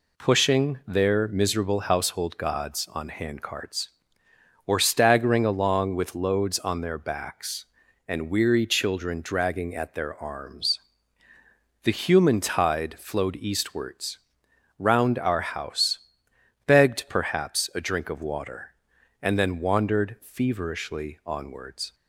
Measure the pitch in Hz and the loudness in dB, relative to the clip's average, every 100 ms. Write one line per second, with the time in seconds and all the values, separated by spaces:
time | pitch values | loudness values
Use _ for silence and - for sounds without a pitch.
0 | _ _ - 123 - 135 143 131 - 98 | _ _ 2 4 4 4 2 -4 -2 2
1 | 98 104 107 98 101 110 98 101 - 90 | 4 4 0 2 2 2 0 -2 2 2
2 | - - 85 - 82 71 73 - - 80 | 2 -2 -6 -4 -4 -4 -6 -8 -8 -8
3 | 76 - 80 73 - 71 - - - _ | -10 -10 -10 -10 -12 -12 -10 -10 -10 _
4 | _ _ _ _ _ _ - 98 - - | _ _ _ _ _ _ -2 0 2 4
5 | 113 120 120 117 110 98 98 95 95 90 | 6 6 4 2 2 2 2 2 0 -2
6 | 90 87 92 95 98 - 95 87 85 78 | -4 -2 0 0 0 -4 -4 -4 -4 -6
7 | 76 73 - - - - - _ _ _ | -6 -8 -10 -12 -12 -12 -14 _ _ _
8 | - 85 80 101 117 120 113 - 104 92 | -8 -6 -2 2 4 4 2 0 0 -2
9 | 87 85 82 92 90 90 87 82 80 - | -4 -6 -4 0 0 -2 -6 -6 -6 -6
10 | 76 - 73 69 69 60 - - _ _ | -8 -8 -10 -10 -14 -6 -4 -4 _ _
11 | _ _ _ - _ _ _ _ - - | _ _ _ -20 _ _ _ _ -2 -2
12 | - 185 170 107 - - 85 78 80 - | 4 6 6 2 0 2 2 2 -4 -8
13 | - 104 95 92 104 101 - 80 65 - | -6 -2 -2 -2 -4 -4 -4 -8 -10 -10
14 | - - _ _ _ _ _ _ 98 117 | -12 -12 _ _ _ _ _ _ 2 4
15 | 123 120 92 85 - - 71 - - - | 4 2 0 0 -2 -8 -8 -2 -2 -2
16 | _ _ _ _ _ _ - 143 139 113 | _ _ _ _ _ _ 6 8 8 2
17 | - 95 - 82 73 - - 90 85 92 | -4 -2 -2 -4 -4 -4 -4 -6 -4 -4
18 | 80 73 76 73 69 60 - _ _ _ | -4 -8 -6 -6 -8 -14 -16 _ _ _
19 | _ _ 95 101 95 87 87 104 104 104 | _ _ -2 2 0 0 0 2 2 0
20 | 101 113 - - 127 104 85 80 - 78 | -2 -6 -16 -4 -2 -2 -6 -6 -8 -8
21 | 76 73 85 73 69 65 65 - - _ | -10 -12 -8 -8 -8 -14 -16 -12 -12 _